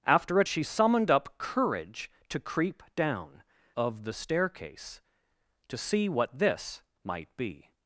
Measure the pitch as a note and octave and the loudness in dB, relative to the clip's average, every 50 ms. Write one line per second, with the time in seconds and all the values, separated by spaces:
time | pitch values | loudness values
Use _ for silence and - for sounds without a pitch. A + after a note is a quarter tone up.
0 | _ - C#3+ F3 - - F3 G3 F#3+ - - E3 D3+ - - - A3 A3+ A#3+ A#3 | _ 6 4 4 4 4 4 4 4 4 0 -2 -2 -2 2 2 4 4 4 4
1 | A3 E3 C#3+ C#3 - - _ _ - - - C4 C4 F#3 A2+ F2 D#2 F2+ A2+ - | 4 4 4 2 2 -4 _ _ -12 -4 -2 0 0 0 0 -4 -6 -8 -12 -14
2 | - - _ _ _ _ - C#3+ - - - E3 D#3+ F#3+ - - - _ _ - | -14 -14 _ _ _ _ -6 -6 -6 -4 -2 0 0 0 -2 -8 -20 _ _ 0
3 | D#3 D3+ B2+ F#2+ E2 D2+ - - - _ _ _ _ _ _ A#2+ A#2+ A#2+ A2+ G#2+ | 0 0 0 -2 -6 -10 -16 -20 -20 _ _ _ _ _ _ -2 -2 -2 -2 -4
4 | G#2+ A2 G#2+ - - - D#3+ E3+ F#3 F3+ - - F2 D2+ - - - - - - | -8 -8 -8 -8 -4 -2 0 0 0 -2 -4 -10 -14 -14 -14 -16 -16 -18 -18 -20
5 | _ _ _ _ _ _ _ _ _ _ _ _ _ - - A#2+ - - - G#3 | _ _ _ _ _ _ _ _ _ _ _ _ _ -10 -8 -8 -2 0 0 2
6 | G#3 G3+ D#3 A#2+ A#2+ - - C3+ G3+ F#3+ F#2 - - - - - _ _ _ _ | 2 0 2 0 0 0 0 0 0 0 0 0 -8 -14 -14 -16 _ _ _ _
7 | _ G2 F2+ E2+ D#2 _ _ - B2+ G#2 D2+ C#2+ - _ _ _ _ | _ -6 -6 -6 -8 _ _ -8 -8 -8 -8 -12 -20 _ _ _ _